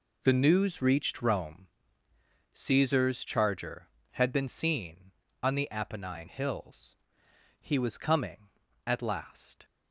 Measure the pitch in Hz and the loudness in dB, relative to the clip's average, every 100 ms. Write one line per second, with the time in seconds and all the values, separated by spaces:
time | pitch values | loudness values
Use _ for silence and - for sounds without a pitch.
0 | _ _ - 127 143 180 196 - 131 139 | _ _ 2 6 6 4 2 0 2 2
1 | - - 120 101 78 73 92 _ _ _ | 0 -2 0 0 -2 -12 -20 _ _ _
2 | _ _ _ _ _ - - 135 131 135 | _ _ _ _ _ -12 2 4 6 4
3 | 127 127 - 120 107 95 80 76 - _ | 2 -2 -2 2 2 0 -8 -12 -16 _
4 | _ - 127 135 135 - 165 147 85 85 | _ 0 0 0 -4 -4 -2 -2 -6 -14
5 | 92 _ _ _ 131 139 143 107 107 104 | -20 _ _ _ -2 -2 -4 -4 -6 -6
6 | 92 85 85 - 139 98 - - - - | -8 -10 -12 -6 -4 -4 -8 -16 -16 -18
7 | _ _ _ _ _ _ - 139 120 - | _ _ _ _ _ _ -4 0 0 -4
8 | - 156 98 90 104 _ _ _ - 123 | 0 0 0 -10 -20 _ _ _ -4 -2
9 | 117 92 - - - - - _ _ | -2 -4 -6 -18 -20 -20 -20 _ _